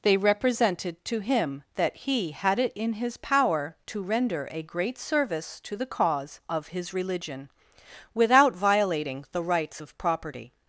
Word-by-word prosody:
They 200 -2 +6
represented 205 -4 +1
to 230 - -2
him 195 - -1
that - - 0
he 245 - -1
had 195 +5 +1
it 250 0 +1
in 225 +2 -2
his 240 +2 -5
power 165 - +2
to 210 - -6
render 205 - -1
a 160 0 -6
great 175 +10 -4
service 270 - -2
to 205 - -8
the 255 - -3
cause 145 - -1
of 160 -2 -3
his 180 +1 -6
religion 175 -7 -5 0.6
without 250 +4 +7
violating 175 -9 +1
the 175 -1 -2
rights 165 -3 -1
of 155 - -16
property. 150 -8 -3
185 Hz, 155 wpm, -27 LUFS, 160-230 Hz, 0.6 s, without